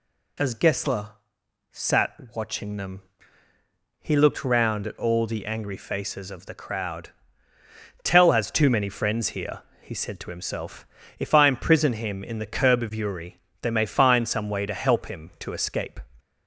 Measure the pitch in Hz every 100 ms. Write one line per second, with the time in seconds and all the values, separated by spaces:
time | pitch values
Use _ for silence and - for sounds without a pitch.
0 | _ _ _ - 139 117 165 143 151 117
1 | 104 _ _ _ _ _ _ - - 127
2 | 107 - 123 117 107 - 104 104 95 95
3 | _ _ _ _ _ _ _ _ _ _
4 | - 147 143 143 131 120 113 107 104 -
5 | 117 117 113 110 101 110 104 98 - 101
6 | 101 - 95 92 - 92 - 98 90 82
7 | 85 _ _ _ _ _ _ - - _
8 | - 180 180 117 107 - 143 113 101 -
9 | 107 113 110 98 87 - _ _ - 117
10 | - 98 - 87 - 92 85 - - _
11 | - _ - 156 143 123 - 160 131 110
12 | 110 98 - 110 107 - 135 123 117 110
13 | 104 92 85 _ _ _ 120 113 107 -
14 | 131 123 113 117 104 101 101 95 135 117
15 | - 90 80 - - 87 - 120 92 -
16 | - - _ _